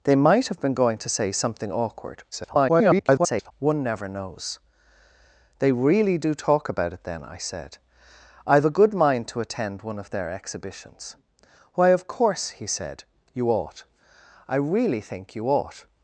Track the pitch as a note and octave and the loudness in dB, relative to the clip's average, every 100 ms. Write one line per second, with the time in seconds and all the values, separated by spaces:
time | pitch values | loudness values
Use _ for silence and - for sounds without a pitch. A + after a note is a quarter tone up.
0 | - C#3 D3 G#3+ - F#3 C#3 B2+ B2 A2 | 4 4 6 4 0 -4 -4 2 0 0
1 | A#2 - G2 - A#2+ A2 G#2 F2+ A#2 - | -6 -4 -4 -2 -4 -4 -6 -4 -4 -6
2 | - - - - - C#3+ C3+ E3 G#3 F3+ | -16 -16 -18 -16 -2 0 4 4 6 4
3 | - C3+ F3 A2+ - _ C#3 D3+ B2+ G#2+ | 4 2 2 -2 -6 _ -2 0 -2 -4
4 | G2 G2 F#2+ - - - _ _ _ _ | -6 -8 -10 -10 -12 -12 _ _ _ _
5 | _ _ _ _ _ _ C3+ B2 C3+ G3+ | _ _ _ _ _ _ 0 2 2 4
6 | G#3 E3+ D#3 D3 - D3 - F2+ F2 F2+ | 2 0 -2 -2 0 0 0 -4 -4 -6
7 | - E2 C2+ E2+ - F2+ C#2 - _ _ | -12 -12 -12 -12 -10 -10 -14 -20 _ _
8 | _ - - - - D3 D#3 D3+ G#3+ G3+ | _ -20 -20 -14 2 4 4 4 4 6
9 | D3 B2+ A2 A#2+ A2 - G#2 G2 A2 G#2 | 2 2 -4 -6 -6 -6 -6 -6 -10 -10
10 | G2 G#2 E2+ F#2+ - F#2+ G2 - - - | -8 -6 -6 -8 -10 -10 -12 -14 -20 -18
11 | - - _ _ _ _ _ - F3+ F3+ | -20 -20 _ _ _ _ _ 2 4 4
12 | - - A3+ F3+ - - G#2+ - D2+ C#2+ | 0 0 0 0 -8 -10 -8 -8 -8 -12
13 | - _ _ B2+ A#2+ G#2+ D2+ - - _ | -20 _ _ -2 0 0 -2 -14 -20 _
14 | _ _ _ - - C3+ C#3+ G3+ A#3+ A2+ | _ _ _ -20 -4 -2 0 0 0 -2
15 | - F#2+ G2 A2 A#2 C#3 - - - _ | -6 -12 -10 -6 0 0 -2 -14 -20 _